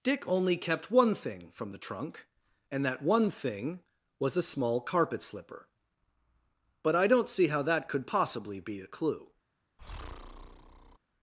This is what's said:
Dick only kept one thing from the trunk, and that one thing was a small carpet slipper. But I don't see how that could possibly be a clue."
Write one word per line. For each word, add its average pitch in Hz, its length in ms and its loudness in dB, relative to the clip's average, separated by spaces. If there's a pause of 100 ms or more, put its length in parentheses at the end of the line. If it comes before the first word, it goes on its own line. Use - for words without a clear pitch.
Dick 269 240 0
only 185 300 2
kept 165 340 -2
one 240 220 6
thing 90 380 -8
from 104 220 -8
the 95 60 -14
trunk, 117 480 -8 (440)
and 139 160 -2
that 131 160 -4
one 208 280 4
thing 131 500 -6 (380)
was 135 180 0
a 175 60 2
small 123 380 2
carpet 147 420 0
slipper. - 460 -8 (1120)
But 156 140 2
I 185 100 4
don't 240 220 4
see 180 200 4
how 147 160 0
that 160 240 0
could 135 180 -2
possibly 104 540 -2
be 101 200 -10
a 92 60 -14
clue." - 460 -4 (1900)